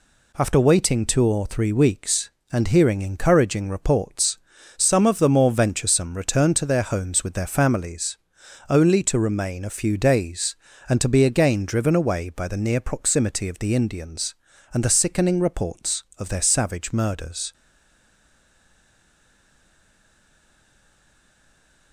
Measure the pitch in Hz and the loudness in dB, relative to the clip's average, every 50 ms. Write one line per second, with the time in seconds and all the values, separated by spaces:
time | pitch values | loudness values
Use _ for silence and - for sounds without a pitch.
0 | _ _ _ _ _ _ _ - 139 - - 143 123 139 165 185 - - 131 117 | _ _ _ _ _ _ _ -4 -2 2 2 4 6 6 4 4 4 0 0 0
1 | 110 - - 131 123 113 107 104 98 - - - 113 107 104 117 147 127 95 _ | 0 0 2 2 2 2 2 0 -4 -4 -4 -2 -2 0 2 4 2 2 2 _
2 | - - - - - - _ _ _ _ - 123 113 104 101 175 165 123 101 98 | -6 -4 -4 -4 -4 -8 _ _ _ _ -2 -2 0 2 4 4 4 4 2 -2
3 | 98 98 95 - - 165 180 165 123 104 - 107 98 98 95 - _ - 147 110 | -4 -6 -4 0 2 4 4 4 4 2 -2 -6 -4 -6 -8 -4 _ 0 0 0
4 | - - - - - - - _ _ _ _ - - - - - - - 190 190 | 0 -6 -4 -4 -4 -4 -4 _ _ _ _ -20 -20 -20 -6 -4 -2 2 2 4
5 | 202 226 208 - 165 139 139 135 131 127 117 113 113 107 92 - - 104 - - | 4 2 2 2 2 4 4 4 4 4 4 2 0 0 0 -4 -2 -2 -2 -2
6 | 90 85 87 95 95 - - 139 143 165 160 - 156 139 135 123 113 - 113 98 | -2 -6 -8 -6 -6 -2 0 2 2 2 2 0 0 0 -2 -2 0 -2 -4 -4
7 | 92 92 90 - - 95 - 98 90 - - - 139 135 123 98 87 87 82 80 | -4 -2 -4 -4 -4 -4 -6 -6 -6 -4 0 2 2 2 2 0 -4 -8 -10 -8
8 | - - - _ _ _ _ _ - - - - - - 139 151 160 170 185 202 | -8 -10 -10 _ _ _ _ _ -20 -20 -20 -20 -4 0 2 4 4 4 4 2
9 | - - - 120 113 107 104 101 98 95 90 90 98 107 - - - 107 104 98 | 0 0 0 0 0 0 -2 -4 -4 -6 -8 -8 -10 -10 -8 -4 -4 -2 -2 2
10 | 131 135 135 113 90 82 85 - - - - _ _ - - - - - 143 143 | 2 2 2 2 0 -6 -8 -6 -8 -8 -8 _ _ -20 -20 -20 -4 -2 0 0
11 | - 127 135 135 135 131 120 170 160 143 117 101 98 92 - 117 120 151 165 175 | 2 2 4 4 4 4 4 2 2 2 2 0 -2 -2 -2 0 0 2 2 2
12 | 160 120 92 85 85 90 - - 90 90 101 101 104 113 117 127 - - - - | 0 0 -2 -4 -6 -8 -8 -8 -6 -6 -4 -4 -2 -2 -2 -2 -2 -4 -8 -4
13 | - - - 147 117 101 - - 101 95 87 - 107 104 117 127 120 104 98 87 | -4 -2 0 0 0 0 -2 -6 -8 -8 -8 -6 -4 -2 0 0 0 -2 -4 -10
14 | 80 82 82 78 - - - _ _ _ _ _ _ _ - 123 117 117 - - | -12 -12 -10 -10 -10 -10 -10 _ _ _ _ _ _ _ -4 -2 0 2 0 2
15 | - 170 - - 180 180 180 180 175 170 _ - 101 85 - _ - - - - | 0 0 0 0 0 2 2 0 0 -2 _ -4 -6 -6 -6 _ -8 -8 -8 -8
16 | _ _ - - 101 92 104 90 90 - - - 113 95 92 85 - - - 113 | _ _ -12 -12 -8 -6 -4 -2 0 0 0 0 -2 -4 -6 -8 -8 -4 -2 -2
17 | 110 107 92 - 82 80 82 - - - _ _ _ _ _ _ _ _ _ _ | -2 -2 -4 -6 -10 -12 -10 -10 -10 -10 _ _ _ _ _ _ _ _ _ _
18 | _ _ _ _ _ _ _ _ _ _ _ _ _ _ _ _ _ _ _ _ | _ _ _ _ _ _ _ _ _ _ _ _ _ _ _ _ _ _ _ _
19 | _ _ _ _ _ _ _ _ _ _ _ _ _ _ _ _ _ _ _ _ | _ _ _ _ _ _ _ _ _ _ _ _ _ _ _ _ _ _ _ _
20 | _ _ _ _ _ _ _ _ _ _ _ _ _ _ _ _ _ _ _ _ | _ _ _ _ _ _ _ _ _ _ _ _ _ _ _ _ _ _ _ _
21 | _ _ _ _ _ _ _ _ _ _ _ _ _ _ _ _ _ _ | _ _ _ _ _ _ _ _ _ _ _ _ _ _ _ _ _ _